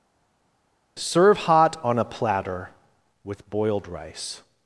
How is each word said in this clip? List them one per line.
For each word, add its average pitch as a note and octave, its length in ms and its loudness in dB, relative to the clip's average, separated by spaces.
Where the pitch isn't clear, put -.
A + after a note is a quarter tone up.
Serve G3 400 4
hot D#3+ 480 4
on A#2+ 140 0
a G#2+ 80 0
platter F#2+ 640 -4
with - 280 -12
boiled G#2 360 -2
rice. E2 540 -14